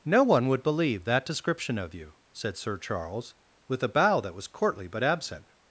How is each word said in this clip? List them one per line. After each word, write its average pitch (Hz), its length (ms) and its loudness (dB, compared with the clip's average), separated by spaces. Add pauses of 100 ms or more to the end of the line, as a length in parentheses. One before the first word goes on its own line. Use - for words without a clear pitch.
'No 208 200 4
one 143 240 6
would 131 160 2
believe 151 420 0
that 123 200 2
description - 520 -4
of 87 160 -6
you,' 80 220 -14 (160)
said 101 260 -6
Sir 104 200 -6
Charles, 92 580 -6 (320)
with 131 160 -2
a 127 40 0
bow 180 340 4
that 95 120 -8
was 98 140 -12
courtly 101 400 -2
but 110 160 -4
absent. 143 420 -2 (240)